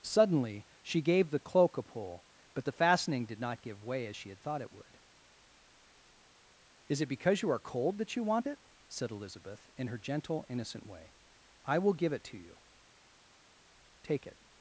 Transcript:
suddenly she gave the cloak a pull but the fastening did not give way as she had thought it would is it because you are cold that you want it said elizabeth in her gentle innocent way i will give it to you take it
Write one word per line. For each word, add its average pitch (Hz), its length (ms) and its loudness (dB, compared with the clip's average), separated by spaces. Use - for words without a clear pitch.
suddenly 139 640 4
she - 200 0
gave 170 280 4
the 143 100 0
cloak - 380 4
a 127 60 -4
pull 92 420 -10
but 131 120 -6
the 139 60 -2
fastening 165 540 2
did 107 140 -10
not 120 220 -6
give 104 220 -12
way 123 240 -4
as 104 100 -10
she - 140 -14
had 98 100 -16
thought 147 220 -6
it 104 100 -12
would - 260 -20
is 147 140 0
it 143 60 0
because 175 340 0
you 196 80 0
are 120 100 2
cold 156 380 -2
that 214 180 -4
you 240 80 -2
want 220 240 0
it 285 140 -4
said 120 220 -6
elizabeth 101 680 -12
in 127 120 -4
her 117 100 -6
gentle 147 500 -4
innocent 120 380 -8
way 85 280 -16
i 151 140 2
will 196 140 4
give 160 200 2
it 117 120 -4
to - 120 -14
you 85 220 -18
take - 240 -4
it - 140 -18